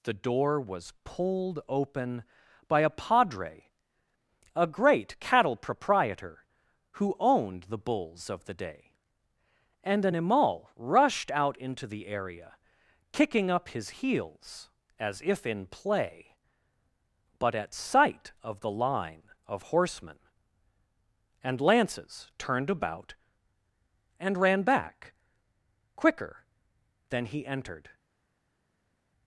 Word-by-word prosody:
The 115 - -3
door 130 +8 0
was 95 -9 -10
pulled 185 -2 -3
open 135 -3 -3 0.4
by 150 -2 +5
a 155 - +5
padre, 230 +10 +1 0.9
a 175 +1 +4
great 250 - +3
cattle - - +5
proprietor, - - -1 0.5
who 200 -2 -1
owned 105 - +3
the 110 +5 -8
bulls 90 -6 -6
of - - -8
the - - -10
day, - - -12 0.9
and 200 +2 +1
an 190 -2 +2
imal 180 - +2
rushed 275 -4 +4
out 140 -1 +1
into 130 -1 -9
the 105 0 -11
area, 95 -4 -9 0.5
kicking 225 -11 +3
up 175 0 0
his 115 -6 -8
heels 245 - -5 0.3
as 105 -2 -5
if 200 -7 -1
in 105 -5 -4
play, - - -4 1.0
but - - +1
at - - -5
sight - - +3
of 110 -2 -10
the 110 - -4
line 100 -9 -3 0.2
of 100 -1 -8
horsemen 100 - -1 1.2
and 130 +1 -3
lances 210 +5 +2
turned 130 +3 -2
about 415 - -4 1.0
and 195 0 -1
ran 190 +1 +5
back 265 +6 0 0.8
quicker 325 0 +1 0.6
than 120 -3 -2
he 145 +4 -7
entered. 125 - -9
135 Hz, 110 wpm, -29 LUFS, -, 1.2 s, by